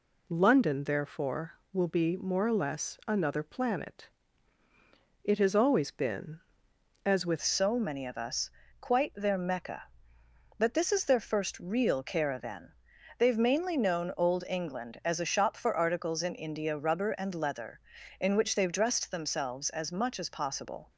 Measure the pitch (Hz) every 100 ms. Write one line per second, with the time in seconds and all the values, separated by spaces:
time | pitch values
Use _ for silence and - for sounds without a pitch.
0 | _ _ _ 170 196 269 175 139 143 147
1 | 143 - 139 135 160 - _ 185 175 175
2 | 165 185 190 185 220 220 139 151 - -
3 | - 214 151 147 156 - 254 180 - -
4 | - _ _ _ _ _ _ _ _ _
5 | _ _ - 208 196 202 262 233 139 -
6 | 131 98 - 160 _ _ _ _ _ _
7 | 196 190 170 160 - - 190 247 190 139
8 | 127 117 117 - - - - - - 247
9 | 294 - 202 190 180 185 - - - -
10 | - - - - - - 233 320 349 403
11 | - 247 - 208 185 - 175 226 233 135
12 | - 170 147 127 120 95 87 _ _ -
13 | - - 247 226 233 285 359 320 202 170
14 | 175 - 175 180 - 185 170 127 117 -
15 | 170 165 170 - 208 - 233 - 165 170
16 | 165 160 175 - 160 151 156 151 151 170
17 | 208 - 196 175 147 135 110 - - -
18 | - - 190 202 208 - 185 180 226 247
19 | - 175 156 160 135 127 143 - 156 180
20 | 247 247 160 - 143 - 120 - -